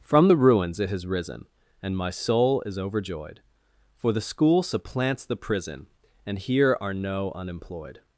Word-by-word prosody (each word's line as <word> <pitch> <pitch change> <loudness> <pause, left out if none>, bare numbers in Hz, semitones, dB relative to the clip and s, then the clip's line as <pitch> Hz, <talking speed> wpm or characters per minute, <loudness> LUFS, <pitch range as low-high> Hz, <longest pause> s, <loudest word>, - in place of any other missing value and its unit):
From 150 +5 +6
the 185 -3 +8
ruins 105 - +4
it 100 -2 -1
has 95 -3 -6
risen, 90 -2 -6 0.4
and 95 -1 -4
my 90 0 -3
soul 120 +7 +1
is 100 -1 -8
overjoyed, 95 -5 -6 0.6
For 115 - 0
the 110 - -2
school 160 - +3
supplants 130 -7 -3
the - - -5
prison, - - -6 0.4
and 100 -1 -6
here 130 +6 +3
are 100 -1 -5
no 95 0 -4
'unemployed. 90 -2 -12
100 Hz, 160 wpm, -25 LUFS, 95-130 Hz, 0.6 s, the